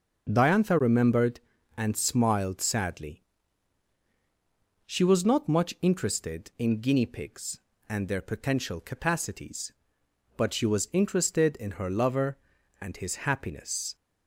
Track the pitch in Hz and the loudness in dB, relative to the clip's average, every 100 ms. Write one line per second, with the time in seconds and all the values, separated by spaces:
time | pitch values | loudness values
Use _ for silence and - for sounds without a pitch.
0 | _ _ - 107 139 202 214 170 123 117 | _ _ 0 4 6 4 4 2 4 6
1 | 123 120 120 120 _ _ _ - 110 107 | 4 4 2 -2 _ _ _ -4 -4 -2
2 | - 123 113 104 95 95 - 117 92 - | 0 2 2 2 -2 -4 -2 -2 -2 -6
3 | 76 87 _ _ _ _ _ _ _ _ | -12 -14 _ _ _ _ _ _ _ _
4 | _ _ _ _ _ _ _ _ _ - | _ _ _ _ _ _ _ _ _ 0
5 | 180 190 190 285 - 160 175 - 180 185 | 4 4 4 2 2 0 0 0 0 2
6 | 107 - 82 82 - - 117 110 123 139 | -2 -4 -6 -10 -12 -4 0 0 2 2
7 | 117 - 73 - - - _ _ - 107 | 0 -4 -12 -10 -12 -14 _ _ -6 -4
8 | 92 95 - 107 - 135 - 87 - - | -2 -4 -4 -6 -2 -2 -2 -8 -10 -6
9 | 165 170 - - 71 - - _ _ _ | -4 -4 -6 -10 -14 -12 -14 _ _ _
10 | _ _ _ - 110 - 113 104 - 180 | _ _ _ -2 -2 0 2 2 0 0
11 | 202 185 165 - 160 147 104 - 92 98 | 2 0 0 2 2 0 -8 -6 -2 0
12 | 127 131 139 135 _ _ _ _ 95 - | 0 0 -2 -4 _ _ _ _ -14 -8
13 | 92 - - 135 101 - - - - - | -8 -4 -4 -4 -6 -12 -10 -8 -8 -12
14 | _ _ | _ _